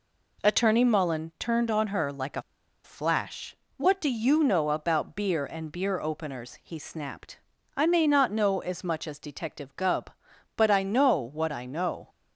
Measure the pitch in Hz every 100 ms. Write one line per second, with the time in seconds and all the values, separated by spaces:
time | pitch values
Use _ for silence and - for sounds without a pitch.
0 | _ _ _ _ 208 - 226 220 247 214
1 | 180 160 165 _ - 233 233 214 214 196
2 | 143 139 135 131 - _ _ _ - -
3 | 147 151 98 - - - _ - 330 381
4 | 294 226 226 311 294 185 151 151 170 160
5 | 139 - 202 165 139 160 156 170 196 190
6 | 156 156 151 131 123 - - 160 - 160
7 | 143 95 - - _ _ _ - 320 349
8 | 311 285 262 214 208 196 - 180 180 160
9 | - 147 147 - 160 - 147 - 185 143
10 | - _ _ - _ - 220 196 196 233
11 | 285 170 123 151 160 131 127 147 180 87
12 | - _ _